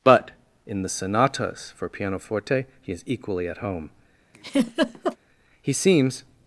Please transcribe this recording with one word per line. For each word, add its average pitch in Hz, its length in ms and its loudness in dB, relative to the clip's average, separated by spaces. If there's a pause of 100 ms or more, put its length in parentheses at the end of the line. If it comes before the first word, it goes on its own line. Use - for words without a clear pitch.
But 127 280 6 (340)
in 101 180 -4
the 92 60 -4
sonatas 110 840 -2
for - 140 -8
pianoforte 101 760 -4 (160)
he - 100 -10
is 87 140 -10
equally 95 420 -4
at 85 120 -8
home. 87 300 -6 (1700)
He 143 120 -4
seems 139 520 2 (220)